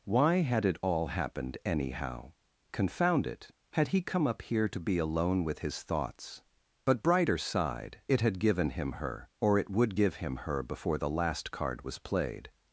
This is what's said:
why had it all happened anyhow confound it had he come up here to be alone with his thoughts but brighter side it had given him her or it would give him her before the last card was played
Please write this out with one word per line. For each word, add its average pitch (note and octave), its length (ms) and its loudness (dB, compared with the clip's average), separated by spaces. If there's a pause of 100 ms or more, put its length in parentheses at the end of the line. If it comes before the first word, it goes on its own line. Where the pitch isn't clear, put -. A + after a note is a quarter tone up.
why C#3+ 360 4
had A#2+ 240 2
it F2+ 160 2
all E2 260 0
happened C#2 560 -4
anyhow C2 680 -2 (400)
confound E3+ 560 0
it - 220 -10 (240)
had D3+ 160 2
he F#3+ 120 2
come F3 240 0
up A#2 160 -2
here A2 260 0
to - 120 -4
be F2+ 180 0
alone E2+ 460 2
with D#2 160 -2
his - 240 -4
thoughts - 580 -6 (440)
but B2+ 180 2
brighter E3 340 4
side B1+ 720 -2
it C3 140 2
had G#2 180 2
given F2 320 2
him C#2 220 -2
her B1 360 -6 (100)
or G#2 200 6
it - 100 -2
would G#2 260 2
give F#2+ 220 2
him C#2 220 -4
her C#2 260 -4
before D2+ 340 -2
the C#2+ 120 -2
last D#2+ 420 -2
card C2 320 -4
was C2 160 -10
played C2 500 -4 (240)